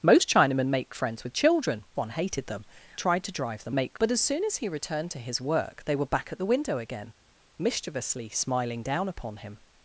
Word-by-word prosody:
Most 350 - +9
Chinamen 135 -1 +5
make 130 -2 -1
friends 115 -4 -3
with 125 - -8
children; 290 - +3
one 110 - -2
hated 160 -1 -3
them 110 -1 -8 0.3
tried 180 0 +2
to 200 - -5
drive 120 -10 -5
them 135 - -5
make. 130 - -1
But 225 +1 +3
as 245 -2 +4
soon 290 - +2
as 430 - 0
he 225 -7 -4
returned 155 +1 -4
to 150 - -7
his 125 0 -3
work 155 +5 -2
they 150 -1 +1
were 145 +1 0
back - - -2
at - - -7
the 185 - -3
window 250 - +1
again, 115 -2 -9 0.5
mischievously 115 -3 -2
smiling 120 0 -1
down 170 +11 -1
upon 115 - -10
him. 105 +1 -14
135 Hz, 215 wpm, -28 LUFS, 120-190 Hz, 0.5 s, Most